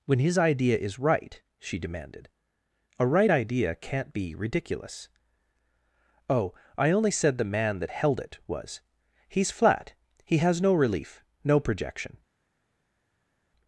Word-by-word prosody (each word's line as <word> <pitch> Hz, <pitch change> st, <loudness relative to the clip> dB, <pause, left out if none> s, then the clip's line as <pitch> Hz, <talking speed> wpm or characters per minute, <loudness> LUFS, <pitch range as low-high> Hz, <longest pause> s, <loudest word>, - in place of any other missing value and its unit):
"When 135 Hz, -, +4 dB
his 170 Hz, +8 st, +2 dB
idea 130 Hz, -9 st, +3 dB
is 100 Hz, -1 st, -6 dB
right?" 155 Hz, +5 st, 0 dB, 0.2 s
she -, -, -6 dB
demanded. 80 Hz, -6 st, -11 dB, 0.7 s
"A 125 Hz, -, +2 dB
right 185 Hz, -, +5 dB
idea 125 Hz, -, +1 dB
can't 135 Hz, +2 st, -6 dB
be 90 Hz, -6 st, -6 dB
ridiculous." 110 Hz, -, -6 dB, 1.2 s
"Oh, -, -, +1 dB, 0.2 s
I 140 Hz, +4 st, +3 dB
only 210 Hz, +2 st, +3 dB
said 150 Hz, -8 st, +2 dB
the 105 Hz, -4 st, -1 dB
man 105 Hz, -2 st, 0 dB
that 85 Hz, -, -5 dB
held -, -, 0 dB
it -, -, -13 dB
was. -, -, -8 dB, 0.4 s
He's 195 Hz, 0 st, 0 dB
flat; 220 Hz, -1 st, +3 dB, 0.3 s
he 165 Hz, -, +2 dB
has 175 Hz, +1 st, +2 dB
no 195 Hz, -1 st, +5 dB
relief, 110 Hz, -, 0 dB, 0.2 s
no 145 Hz, 0 st, +5 dB
projection." 115 Hz, -8 st, -5 dB
135 Hz, 135 wpm, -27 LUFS, 110-170 Hz, 1.2 s, right